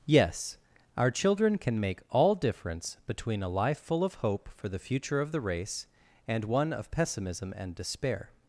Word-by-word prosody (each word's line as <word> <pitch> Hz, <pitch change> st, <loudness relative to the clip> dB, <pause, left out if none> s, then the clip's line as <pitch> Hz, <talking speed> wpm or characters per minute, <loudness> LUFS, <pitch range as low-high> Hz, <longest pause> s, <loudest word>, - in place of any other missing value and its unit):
Yes, -, -, +5 dB, 0.4 s
our 125 Hz, +2 st, +5 dB
children 200 Hz, -, +4 dB
can 120 Hz, -, -1 dB
make 95 Hz, -3 st, -2 dB
all 200 Hz, +2 st, +7 dB
difference 85 Hz, -, -3 dB
between 105 Hz, -4 st, -3 dB
a 90 Hz, -, -3 dB
life 120 Hz, +11 st, +1 dB
full 165 Hz, +2 st, 0 dB
of 190 Hz, 0 st, 0 dB
hope 100 Hz, -3 st, -2 dB
for -, -, -6 dB
the 95 Hz, -2 st, -5 dB
future 135 Hz, +5 st, -1 dB
of 145 Hz, +1 st, -3 dB
the 160 Hz, -2 st, -1 dB
race 90 Hz, -2 st, -3 dB, 0.4 s
and 115 Hz, -1 st, -1 dB
one 135 Hz, +8 st, +2 dB
of -, -, -6 dB
pessimism 95 Hz, -, -2 dB
and 95 Hz, -3 st, -8 dB
despair. -, -, -3 dB
115 Hz, 175 wpm, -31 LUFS, 95-155 Hz, 0.4 s, all